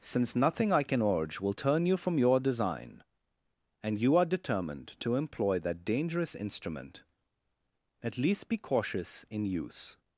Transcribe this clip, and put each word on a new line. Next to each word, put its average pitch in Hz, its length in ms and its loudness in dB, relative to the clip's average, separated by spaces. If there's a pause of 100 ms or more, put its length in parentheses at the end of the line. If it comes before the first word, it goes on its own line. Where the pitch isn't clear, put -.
Since - 340 0
nothing 143 380 4
I 151 100 4
can 127 180 0
urge 85 380 2
will 98 140 0
turn 147 340 2
you 185 120 4
from 175 200 -2
your 127 240 6
design, 90 640 -2 (800)
and 107 180 -2
you 131 160 4
are 180 80 6
determined 95 640 -4 (120)
to 120 160 0
employ 104 420 0
that 87 260 -4
dangerous 160 500 -2
instrument, 78 680 -8 (1000)
at 117 140 -6
least 151 320 0
be 113 80 -2
cautious - 720 -2
in 107 160 -4
use. 85 540 -4 (180)